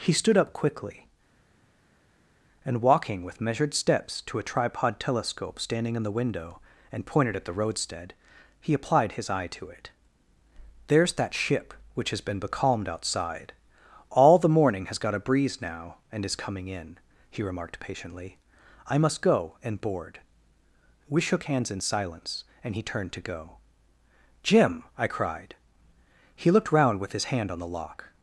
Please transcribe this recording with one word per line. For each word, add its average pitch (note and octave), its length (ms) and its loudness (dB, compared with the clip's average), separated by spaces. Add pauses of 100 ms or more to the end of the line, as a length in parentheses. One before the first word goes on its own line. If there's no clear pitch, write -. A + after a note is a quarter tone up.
He F3 120 2
stood A3 220 4
up F#3 160 4
quickly, - 580 -4 (1500)
and A#2+ 200 -2
walking B2 400 4
with F2+ 180 -10
measured A#2 320 0
steps - 480 0
to - 160 -8
a G2+ 60 -4
tripod A#2+ 560 -2
telescope G#2 580 -4
standing A#2 380 -4
in A2+ 80 -4
the G#2 80 -4
window G2+ 480 -4 (320)
and A2 120 -6
pointed A#2+ 320 2
at F#2+ 100 -6
the F2 60 -6
roadstead, F#2+ 640 -4 (480)
he D#3 120 0
applied C#3 400 2
his G#2+ 140 -8
eye F#2+ 200 -4
to - 200 -10
it. - 220 -18 (960)
"There's E3 280 4
that A#2 200 -2
ship - 400 -2 (220)
which - 160 -4
has A#2 100 -6
been G2+ 160 -4
becalmed G#2+ 500 0
outside E2+ 680 -6 (580)
all D3 260 10
the E3 180 6
morning G#2+ 300 4
has - 140 -8
got G#2+ 160 -2
a G2+ 40 -2
breeze C3+ 400 0
now E2 360 -10 (160)
and G#2+ 120 -4
is F#2+ 120 -4
coming F#2+ 320 -8
in," F2 320 -12 (320)
he A2+ 100 -6
remarked F2+ 380 -6
patiently; F2+ 580 -12 (480)
"I C#3 140 2
must D#3 200 2
go G#2+ 440 2
and A2 180 -4
board." F#2 380 -6 (880)
We D3+ 140 2
shook F3 240 -2
hands B2+ 280 -2
in G2 80 -6
silence, - 640 -4 (220)
and G#2+ 100 -4
he A2+ 60 -4
turned G2 320 -6
to F#2+ 80 -10
go. E2 380 -10 (840)
"Jim!" F#3 420 4 (140)
I A#2 100 0
cried. E2+ 480 -4 (800)
He - 160 4
looked G#3+ 220 4
round B2+ 260 6
with G2 140 -8
his - 180 -4
hand A2+ 180 -2
on E2+ 100 -6
the F2 140 -8
lock. D#2+ 360 -10 (140)